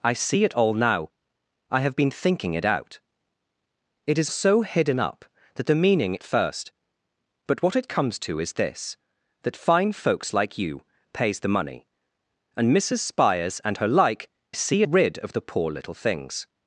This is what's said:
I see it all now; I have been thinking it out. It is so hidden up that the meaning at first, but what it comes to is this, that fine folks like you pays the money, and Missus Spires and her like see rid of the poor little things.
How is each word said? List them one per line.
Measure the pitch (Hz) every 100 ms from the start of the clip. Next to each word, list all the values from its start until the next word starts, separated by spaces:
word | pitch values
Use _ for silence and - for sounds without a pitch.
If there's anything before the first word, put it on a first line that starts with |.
I | 120
see | 120 - 196
it | 208
all | - 110
now; | 110 117 98 78 _ _ _ _ _ _
I | 131
have | 139
been | 131 139
thinking | - 185 185 92
it | 80
out. | 101 85 - - _ _ _ _ _ _ _ _ _ _ -
It | 151
is | 156
so | - 196 214
hidden | 208 170 147 127
up | 90 - - _ _ -
that | 131
the |
meaning | 156 190 185 98
at | 92
first, | - 123 85 - - _ _ _ _ _ _ _ -
but | 135
what | 180
it | 254 -
comes | - 135 -
to | - 78
is | 82
this, | - 87 - - - _ _ _ _
that | - -
fine | - 170 202
folks | 202 - 92 -
like | 104 107 -
you | 87 71 _ _ _
pays | - 113 98
the | 101
money, | 98 73 62 _ _ _ _ _ _ _
and | - 117
Missus | 175 - 247
Spires | - - 120 90 87 -
and | 110
her | 101 107
like | 156 147 113 - _ _
see | - - 190 196
rid | 180 120 78
of | 101
the | 113
poor | - - 80
little | 71 -
things. | 85 117 82 67 - - _